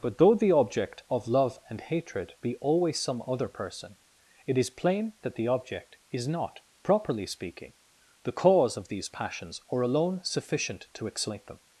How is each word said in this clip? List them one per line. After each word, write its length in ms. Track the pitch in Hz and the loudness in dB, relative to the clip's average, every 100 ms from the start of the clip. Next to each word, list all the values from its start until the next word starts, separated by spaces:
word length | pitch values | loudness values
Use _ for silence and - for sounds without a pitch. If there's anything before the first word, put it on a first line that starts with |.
But 160 | 123 107 | -4 6
though 180 | 180 | 8
the 160 | 226 208 | 8 6
object 520 | 156 113 - 98 - - | 6 4 0 -2 -6 -4
of 180 | 127 113 | -4 2
love 320 | 127 131 - - | 2 2 -2 -12
and 100 | 107 | -12
hatred 540 | - 165 - 98 90 - | -6 -6 -4 -8 -8 -6
be 140 | 117 | -6
always 440 | 120 139 165 175 147 | -4 0 2 2 -2
some 240 | - 123 120 | -4 -4 -4
other 200 | 127 113 | -2 -4
person, 500 | - 98 - 101 101 _ _ _ _ - | -4 -8 -10 -16 -18 _ _ _ _ 0
it 100 | 127 | 2
is 140 | - | 2
plain 420 | - 175 196 220 - | 0 0 0 -4 -6
that 140 | 127 | -8
the 120 | - 117 | -2 0
object 500 | 127 - 92 - - _ | 0 -2 -10 -10 -20 _
is 180 | 127 123 | -6 -4
not, 340 | 165 104 - _ _ | -4 -6 -10 _ _
properly 460 | - 208 214 113 92 | 2 2 2 -4 -4
speaking, 460 | - 92 - - _ _ _ _ _ | -8 -10 -12 -18 _ _ _ _ _
the 80 | - | -8
cause 460 | - 180 185 120 110 | 4 6 6 4 0
of 100 | 98 | -8
these 220 | 101 - | -8 -8
passions, 520 | - 107 - 85 - _ | -8 -8 -8 -12 -14 _
or 120 | 127 | -2
alone 400 | 123 147 175 185 | 2 2 0 -2
sufficient 640 | - 147 - 147 - 98 - | -4 -6 -2 -4 -4 -8 -12
to 120 | - 110 | -8 -8
excite 380 | - - 101 | -6 -6 -8
them. 160 | - - _ _ | -12 -20 _ _